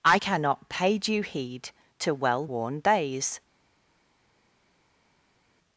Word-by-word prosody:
I 165 +3 +9
cannot 180 -8 +1
pay 190 +4 +2
due 210 +1 0
heed 125 -9 -8 0.3
To 165 - +1
well 130 +1 0
worn 130 +1 -5
days. 145 -10 +2
150 Hz, 95 wpm, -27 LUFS, 130-190 Hz, 0.3 s, I